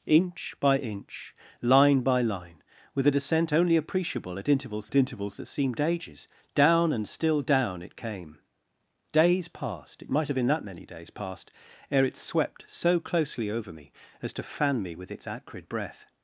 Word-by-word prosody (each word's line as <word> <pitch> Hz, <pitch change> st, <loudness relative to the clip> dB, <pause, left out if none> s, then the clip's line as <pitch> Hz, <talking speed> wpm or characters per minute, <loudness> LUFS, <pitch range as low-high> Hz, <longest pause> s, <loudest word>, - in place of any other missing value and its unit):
Inch 175 Hz, +3 st, +2 dB
by 135 Hz, -1 st, +4 dB
inch, 105 Hz, -7 st, -8 dB, 0.3 s
line 135 Hz, +2 st, +7 dB
by 125 Hz, -1 st, +3 dB
line, 90 Hz, -8 st, -4 dB, 0.3 s
with 135 Hz, 0 st, +1 dB
a 145 Hz, -, +7 dB
descent 160 Hz, +3 st, +1 dB
only 170 Hz, +1 st, +5 dB
appreciable 160 Hz, -, -2 dB
at 100 Hz, -, -5 dB
intervals 125 Hz, -7 st, 0 dB
at 115 Hz, -, -6 dB
intervals 100 Hz, -7 st, +1 dB
that -, -, -9 dB
seemed 135 Hz, -4 st, -2 dB
ages, 165 Hz, -, -2 dB, 0.3 s
down 165 Hz, +2 st, +6 dB
and 110 Hz, -3 st, -2 dB
still 155 Hz, -2 st, +1 dB
down 125 Hz, -, +1 dB
it -, -, -15 dB
came! 90 Hz, -9 st, -8 dB, 0.7 s
Days 175 Hz, +3 st, +4 dB
passed, 115 Hz, -, -8 dB
it -, -, -15 dB
might 150 Hz, +2 st, +1 dB
have 145 Hz, -, -2 dB
been 125 Hz, -1 st, +1 dB
that 150 Hz, -4 st, +1 dB
many 95 Hz, -4 st, -11 dB
days 85 Hz, +1 st, -13 dB
passed, 95 Hz, -3 st, -9 dB, 0.4 s
ere 135 Hz, -1 st, +5 dB
it -, -, -3 dB
swept -, -, -2 dB
so 175 Hz, 0 st, +2 dB
closely 150 Hz, -11 st, -1 dB
over 110 Hz, -4 st, -4 dB
me 75 Hz, -3 st, -16 dB, 0.3 s
as -, -, -5 dB
to -, -, -5 dB
fan 140 Hz, -6 st, 0 dB
me 85 Hz, -3 st, -6 dB
with 90 Hz, +1 st, -11 dB
its -, -, -10 dB
acrid -, -, -9 dB
breath. -, -, -6 dB
135 Hz, 180 wpm, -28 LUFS, 105-155 Hz, 0.7 s, line